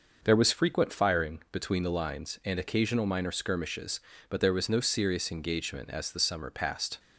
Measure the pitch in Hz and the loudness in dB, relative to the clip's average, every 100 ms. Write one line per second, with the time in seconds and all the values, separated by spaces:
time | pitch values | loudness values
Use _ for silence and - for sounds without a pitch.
0 | _ _ - 110 117 - 170 - - - | _ _ 4 6 6 4 2 2 0 2
1 | 101 87 78 82 - 92 - 92 90 85 | 4 4 0 -6 -8 -8 0 0 2 0
2 | 78 73 80 - 101 90 - 110 110 120 | -2 -6 -10 -8 -4 -4 0 0 2 0
3 | 104 92 90 - - 92 80 - - - | 0 0 -2 -4 -2 -2 -2 -8 -8 -10
4 | - - - 98 95 92 - 113 - - | -10 -20 -8 2 2 2 0 0 0 0
5 | 98 87 - 82 80 82 - - - 78 | 0 0 -2 -4 -4 -4 -4 -8 -8 -8
6 | - - - 82 67 - 71 - - - | -6 -2 -2 -2 -8 -4 -4 -4 -8 -8
7 | _ | _